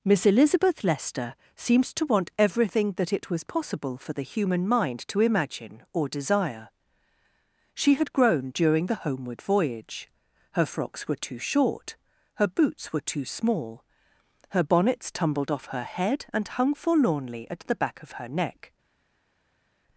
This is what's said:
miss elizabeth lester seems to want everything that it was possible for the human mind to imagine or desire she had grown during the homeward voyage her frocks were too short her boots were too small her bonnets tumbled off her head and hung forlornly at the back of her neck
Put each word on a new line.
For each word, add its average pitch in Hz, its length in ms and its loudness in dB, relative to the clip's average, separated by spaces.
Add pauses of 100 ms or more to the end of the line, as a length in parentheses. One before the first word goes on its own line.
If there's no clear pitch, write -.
miss 196 220 4
elizabeth 294 580 4
lester 135 520 -2 (200)
seems - 380 2
to 320 140 -2
want 196 320 2
everything 208 540 2
that 180 200 0
it - 160 -6
was 170 140 -2
possible 147 540 -6
for - 160 -10
the 143 100 -4
human 185 440 -2
mind 175 420 0
to 196 100 -2
imagine 156 640 -2 (100)
or 151 160 0
desire 139 600 -2 (1040)
she - 180 4
had 285 180 0
grown 175 380 2
during 160 380 2
the 214 160 -2
homeward 127 380 -6
voyage 147 680 -2 (420)
her 160 120 2
frocks - 420 -6
were 147 100 -2
too - 220 -10
short - 580 -2 (400)
her 208 120 2
boots - 460 0
were 147 80 -2
too 135 240 -6
small 143 580 -2 (680)
her 180 140 2
bonnets 180 480 2
tumbled 147 400 -2
off 139 160 -4
her 127 160 -6
head 208 500 -4
and 214 140 -2
hung 269 300 0
forlornly 147 720 0
at - 100 -8
the - 140 -4
back - 300 -4
of - 80 -20
her 123 160 -10
neck 151 440 -6 (1200)